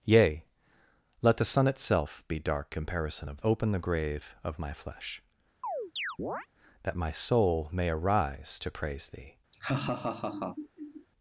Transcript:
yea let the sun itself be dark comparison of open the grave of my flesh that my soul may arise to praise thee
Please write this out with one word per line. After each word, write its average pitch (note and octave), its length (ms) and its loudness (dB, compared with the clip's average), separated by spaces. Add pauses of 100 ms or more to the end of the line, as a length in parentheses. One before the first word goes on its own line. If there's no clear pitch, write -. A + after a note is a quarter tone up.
yea G2 420 6 (760)
let A#2 160 6
the - 80 2
sun C3+ 220 6
itself - 600 0
be D#2+ 120 -2
dark D2 360 -2
comparison D#2+ 600 -4
of C#2+ 140 -10
open A2 300 2
the F#2+ 80 0
grave D#2 640 -2
of D#2 160 -4
my D2+ 140 -6
flesh - 500 -12 (1600)
that F#2+ 120 -4
my E2+ 160 -4
soul E2+ 640 2
may F2+ 160 0
arise D#2+ 720 0
to - 100 -6
praise C#2+ 380 -6
thee - 280 -16 (1800)